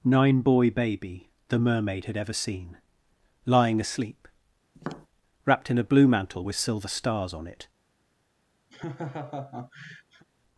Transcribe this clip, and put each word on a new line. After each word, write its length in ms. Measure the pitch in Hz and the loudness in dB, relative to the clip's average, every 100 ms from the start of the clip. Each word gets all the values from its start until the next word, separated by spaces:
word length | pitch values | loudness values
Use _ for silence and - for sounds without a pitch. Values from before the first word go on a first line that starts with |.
Nine 380 | 131 131 135 131 | 4 4 6 4
boy 300 | 135 127 120 | 4 4 4
baby 580 | 117 117 101 95 92 _ _ _ | 2 -4 -4 -10 -14 _ _ _
the 100 | - | 0
mermaid 460 | 120 113 104 95 | 2 0 -2 -4
had 120 | 104 104 | -6 -8
ever 160 | 104 | -6
seen, 440 | 107 - 95 87 87 _ _ _ _ _ _ | -6 -6 -8 -12 -20 _ _ _ _ _ _
lying 340 | - 123 117 110 | 2 4 4 0
asleep, 480 | 107 - 107 - - _ _ _ _ _ - - _ _ _ _ | -2 -6 -8 -10 -20 _ _ _ _ _ -14 -14 _ _ _ _
wrapped 260 | - 127 - | 0 0 2
in 60 | 120 | -2
a 60 | |
blue 260 | 110 139 139 | 4 6 6
mantle 340 | 110 95 92 | 4 -2 -8
with 140 | 95 - | -6 -4
silver 320 | - 107 101 | -4 -4 -6
stars 480 | - 123 107 92 80 | -6 -4 -4 -4 -8
on 100 | 85 | -12
it. 220 | - - _ _ _ _ _ _ _ _ _ _ - 165 131 156 156 139 143 131 120 127 - - - _ _ _ _ _ | -16 -20 _ _ _ _ _ _ _ _ _ _ -14 -14 -10 -10 -10 -12 -12 -12 -14 -16 -20 -20 -20 _ _ _ _ _